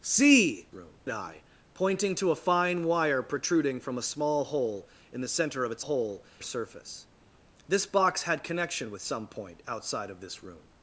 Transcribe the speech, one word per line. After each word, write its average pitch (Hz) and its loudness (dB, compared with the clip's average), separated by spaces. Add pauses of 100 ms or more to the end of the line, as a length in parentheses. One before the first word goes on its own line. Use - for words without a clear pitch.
"See!" 233 6
room 87 -18
I, 90 -8 (300)
pointing 190 0
to 185 2
a 147 2
fine 175 2
wire 156 2
protruding 139 2
from 127 -6
a 117 -4
small 147 0
hole 117 -2 (240)
in 123 -6
the 123 -4
center 135 0
of 113 -2
its - -8
hole 117 -2 (180)
surface; - -10 (640)
"this 190 0
box 185 2
had 165 -2
connection 170 -4
with 101 -10
some 113 -6
point 92 -12
outside 110 -6
of 92 -14
this 92 -14
room." 87 -18 (140)